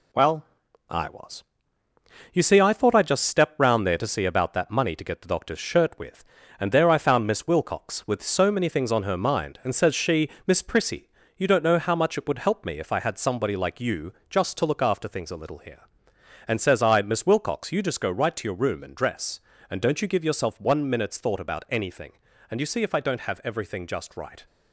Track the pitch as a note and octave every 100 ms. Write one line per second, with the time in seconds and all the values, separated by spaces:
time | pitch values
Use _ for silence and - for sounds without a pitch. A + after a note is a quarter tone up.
0 | _ - C#3+ D#3+ - _ _ _ _ -
1 | D#3 - - - _ _ _ _ _ _
2 | _ - - F3+ E3 G3 G3 A3 B3 A#3
3 | F3 C#3 - - D3+ - C3+ A#2 F#2 E2+
4 | A2+ - F#2 F#2 E2+ F#2 F2+ A2+ A#2 D#2+
5 | E2 E2+ - F2 - D#2+ - F3 D#3+ -
6 | C2 - _ _ - - G2+ C3 E3+ D#3
7 | - B2 G#2+ G#2 - E3+ - D#2+ - -
8 | - G2+ - - G3 G3+ F3 D3 A#2+ A2+
9 | G2 F2+ A2+ B2+ D2 - B2+ - E3+ -
10 | - D#3+ D#3 - - F3+ - A3+ - -
11 | _ _ _ _ F#3 F#3+ D#3+ E3+ E3+ E3+
12 | D#3+ - - B2 - A3+ F#2 D2+ - G2+
13 | A2+ - C3+ B2 A2 G2 F2+ - A#2+ E2+
14 | D#2+ _ _ G3 F3+ - D#3 D3 B2 G2+
15 | A2 G2 E2 E2 D#2 D#2 - - _ _
16 | _ _ _ - - A2+ - A#2+ A2+ G#2+
17 | G2+ A2 - G#3 - D2+ - F3 F#3 -
18 | G2 F#2 D#3 - A2 F#2 C3 D#2+ C#2 C2+
19 | B2+ - - - _ _ _ G2 A#2+ D3+
20 | G3+ F#3 D#3 D3 A#2 - A#2 D3 C#3 A#2+
21 | G#2 - A#2+ F#2+ E2+ D#2 - A#2 F#2+ -
22 | D2 _ _ _ _ A#2+ D3 A#3+ G#3+ D#3
23 | C#3 B2 - F#2+ A#2 A2 G2 G2 F2 F2+
24 | - - D#2 - - _ _